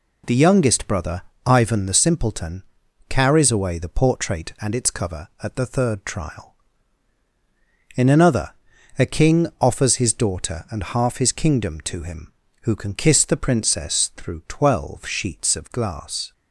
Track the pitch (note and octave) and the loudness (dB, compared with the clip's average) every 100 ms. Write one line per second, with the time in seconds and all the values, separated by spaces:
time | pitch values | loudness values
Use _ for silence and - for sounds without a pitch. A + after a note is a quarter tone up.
0 | _ _ - A#2+ D#3+ G3+ C#3 - - G2 | _ _ -2 4 6 6 4 0 -2 -4
1 | E2+ F2 - _ - B2+ A2+ A2 F#2+ F#2 | -2 -8 -10 _ 4 4 4 0 0 0
2 | E3 E3 A2+ - E2 F#2 - _ _ _ | 2 2 -2 -4 -10 -10 -14 _ _ _
3 | _ C3+ C3+ D#3+ C3+ A2 F#2+ E2+ F2 - | _ 2 4 4 4 0 -2 -4 -4 0
4 | C3 B2+ - E2 E2 - G#2+ A#2+ - - | 0 0 -4 -6 -8 -10 -6 -4 -4 -4
5 | F#2 D#2+ D#2+ _ G#2+ - B2 C3+ B2 G#2 | -8 -8 -14 _ -10 -6 -4 -2 -2 -4
6 | - - D2+ - - _ _ _ _ _ | -8 -10 -10 -14 -20 _ _ _ _ _
7 | _ _ _ _ _ _ _ _ _ - | _ _ _ _ _ _ _ _ _ 2
8 | B2+ D3 F3 A#2 - _ _ _ _ - | 4 6 6 4 -6 _ _ _ _ -2
9 | B2 - D#3 E3 E3+ _ C3 - C3 - | -2 4 4 4 0 _ 0 2 0 2
10 | A#2 - A2 F2+ - D#2+ - A2 F2 B2 | 0 0 -2 -2 -8 -10 -8 -8 -4 -2
11 | B2 - B2+ - D#3+ C3+ G2 D#2 - F2+ | -2 0 -2 0 0 2 -2 -8 -10 -10
12 | E2+ D#2+ D#2 _ _ _ - G#2 G2+ G2 | -10 -12 -16 _ _ _ -4 -4 -6 0
13 | D#3+ D3 - - - A#2 - - D2 - | 2 2 0 -2 0 0 0 -4 -4 -4
14 | - - - E2 - - C#3+ G#2 - - | -4 -6 -12 -12 -12 0 0 0 -4 -14
15 | - - F#2 - - - - - A2 C#2+ | -10 -6 -8 -6 -4 -4 -6 -6 -6 -6
16 | - - - _ _ | -10 -10 -12 _ _